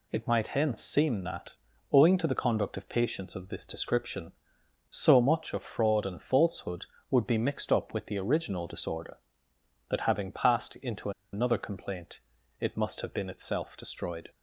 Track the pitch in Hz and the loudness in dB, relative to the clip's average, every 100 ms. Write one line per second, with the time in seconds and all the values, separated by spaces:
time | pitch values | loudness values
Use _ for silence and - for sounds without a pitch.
0 | _ 127 - 117 107 135 151 120 - - | _ -6 0 0 0 -2 -2 0 0 2
1 | 156 104 90 87 - - _ _ _ 139 | 2 0 -4 -8 -10 -20 _ _ _ 6
2 | 165 185 147 135 123 110 101 - - 120 | 8 6 2 0 2 2 0 -4 -4 0
3 | 120 - 92 95 92 95 - - - 120 | 0 -2 -6 -10 -8 -8 -6 -4 0 0
4 | - 101 85 _ _ _ _ _ _ - | -2 -8 -10 _ _ _ _ _ _ 2
5 | - 131 123 165 - - - - 110 107 | 6 8 6 2 0 -6 -6 0 2 2
6 | 98 90 - 131 165 - - 87 - _ | 0 -8 0 2 4 0 -4 -8 -10 _
7 | _ 127 107 110 123 - - 110 - 107 | _ 2 2 0 0 -2 0 0 0 -8
8 | - 101 98 156 165 92 85 - - 82 | -4 -4 0 0 0 -4 -4 -4 -4 -6
9 | - - _ _ _ _ _ _ _ 104 | -8 -16 _ _ _ _ _ _ _ -2
10 | - 104 95 - 127 117 - - 127 107 | 0 -2 -4 0 2 2 -4 -6 -6 -4
11 | 104 98 _ 101 120 117 - 95 - 92 | -6 -8 _ -2 0 0 -2 -8 -6 -8
12 | 85 - _ _ _ _ 117 - 107 - | -8 -14 _ _ _ _ -4 0 -2 -2
13 | - - 95 - - 95 - - - - | -4 -4 -4 -4 -2 -2 -4 -6 -6 -4
14 | 90 85 - _ | -4 -6 -10 _